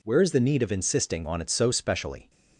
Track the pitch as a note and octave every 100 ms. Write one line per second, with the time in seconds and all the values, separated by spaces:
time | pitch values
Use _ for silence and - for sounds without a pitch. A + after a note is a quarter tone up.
0 | A2 C3+ F#3 C#3 B2 C#3+ A2 G2 - C#3
1 | - E2+ D#2 E2+ D#2+ - A#2+ B2 - F#2
2 | - C2+ - _ _